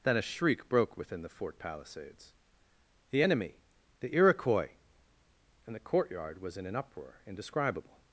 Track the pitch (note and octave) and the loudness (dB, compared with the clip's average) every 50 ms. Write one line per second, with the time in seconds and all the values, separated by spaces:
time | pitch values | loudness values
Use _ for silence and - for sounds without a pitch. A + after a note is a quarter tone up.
0 | _ C3+ A#2+ A2+ - - - - E3+ E3 B2 - - - B2 A#2+ A2 - - - | _ 2 2 2 0 -2 -4 0 2 2 2 2 0 2 4 4 4 4 -2 -12
1 | E2+ - G2+ E2+ E2 E2 - - G2+ D#2+ - _ - E2+ D#2+ D2+ C#2 - - E2 | -10 -8 -8 -10 -10 -12 -8 -8 -8 -8 -8 _ -8 -8 -8 -8 -12 -14 -14 -14
2 | C#2+ C#2 - - - - _ _ _ _ _ _ _ _ _ _ _ _ _ _ | -14 -14 -16 -20 -20 -20 _ _ _ _ _ _ _ _ _ _ _ _ _ _
3 | _ _ - C3+ D#3 F#3+ E3+ A#2+ F#2+ D2 - - _ _ _ _ _ _ _ _ | _ _ 0 2 4 4 4 2 0 -4 -8 -18 _ _ _ _ _ _ _ _
4 | - B2 - D#3+ F#3 F#3+ E3+ - - C3 A2 F#2+ D2 - - _ _ _ _ _ | -8 -2 4 6 6 6 6 4 2 2 2 2 2 -2 -10 _ _ _ _ _
5 | _ _ _ _ _ _ _ _ _ _ _ _ _ - A2+ A2 - - - F#3 | _ _ _ _ _ _ _ _ _ _ _ _ _ -12 -12 -12 -4 0 0 0
6 | F3 - F#2+ F2 D#2+ D#2 D#2+ F#2 F#2 F2+ E2 G2 F#2 F#2 G2+ C3 C#3+ - - - | 2 0 -6 -8 -6 -8 -8 -8 -8 -8 -8 -6 -8 -6 -6 -6 -6 -8 -14 -16
7 | C#2 C2 - - - - F#2+ F#2+ G#2 - - D3+ C#3+ C3+ G2 D#2+ - - - _ | -14 -14 -18 -20 -16 -14 -12 -12 -12 -6 -4 0 0 0 -2 -4 -10 -12 -20 _
8 | _ _ | _ _